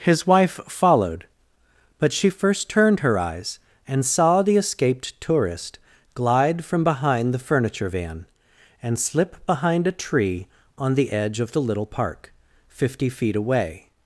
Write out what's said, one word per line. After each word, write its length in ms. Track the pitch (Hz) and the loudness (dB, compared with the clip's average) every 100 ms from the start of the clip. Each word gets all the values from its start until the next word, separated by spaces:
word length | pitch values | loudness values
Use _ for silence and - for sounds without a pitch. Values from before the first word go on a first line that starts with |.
His 220 | - 160 | 4 2
wife 340 | 180 185 185 - - | 6 4 4 -2 -16
followed, 600 | - 180 143 90 82 - _ _ _ _ _ _ _ | 0 4 4 2 -6 -14 _ _ _ _ _ _ _
but 120 | 151 | -2
she 200 | - 196 | 2 0
first 360 | - 196 202 - | 2 -2 0 -2
turned 340 | 214 214 202 | 2 4 4
her 180 | 139 101 | 2 0
eyes 400 | 87 82 - - _ _ - | -2 -6 -12 -14 _ _ -6
and 160 | 135 | -2
saw 380 | 135 - 165 180 | 0 2 4 4
the 160 | 196 208 | 4 2
escaped 640 | 202 - 127 127 - _ | 0 0 0 0 -8 _
tourist 560 | - 160 95 85 - - _ _ _ | -2 0 0 -4 -12 -18 _ _ _
glide 500 | - 120 123 143 170 | -4 0 2 2 -2
from 180 | 160 175 | -4 0
behind 520 | 165 135 143 123 120 | 0 0 0 0 0
the 40 | 127 | -2
furniture 480 | - 143 110 - 98 | 0 0 0 -2 -6
van 380 | 90 85 82 85 _ _ _ _ _ | -4 -6 -10 -16 _ _ _ _ _
and 160 | 120 117 | -4 -4
slip 380 | - 147 185 - | -2 0 -2 -4
behind 400 | - 151 170 170 | -4 -2 0 0
a 60 | 175 | -2
tree 560 | 180 - 139 98 90 95 _ _ | -4 -2 0 0 -4 -10 _ _
on 200 | - 135 | -6 -2
the 160 | 135 135 | 0 0
edge 280 | 107 107 107 | -2 -2 -4
of 120 | 117 | -4
the 100 | 156 | -2
little 240 | 120 104 | -2 -4
park, 480 | 107 - 101 - - _ _ _ _ | -4 -4 -4 -6 -20 _ _ _ _
fifty 420 | - 127 - 127 | -4 -4 -2 -4
feet 260 | - 113 | -2 -2
away. 560 | 104 110 127 87 85 _ _ | -2 0 -2 -2 -8 _ _